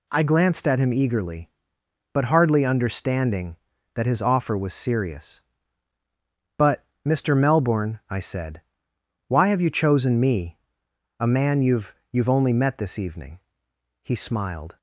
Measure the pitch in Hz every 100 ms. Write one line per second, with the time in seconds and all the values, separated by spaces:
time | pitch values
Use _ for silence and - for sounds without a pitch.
0 | _ 151 147 160 180 165 151 131 131 123
1 | 131 117 87 82 85 _ _ _ _ _
2 | _ 139 120 160 170 151 135 131 120 -
3 | 131 131 127 98 87 82 _ _ _ -
4 | 117 113 107 127 - 104 95 - - 117
5 | 92 71 - - _ _ _ _ _ _
6 | _ _ _ _ _ - 147 - _ _
7 | 143 160 - 139 143 156 123 110 107 110
8 | _ 95 - 95 80 78 _ _ _ _
9 | _ _ _ 131 196 196 170 - 156 143
10 | 127 117 131 110 85 _ _ _ _ _
11 | _ _ 117 127 143 143 127 120 104 _
12 | _ 123 117 135 131 120 135 - 98 -
13 | 92 82 67 82 _ _ _ _ _ _
14 | - 123 - 113 95 82 78 -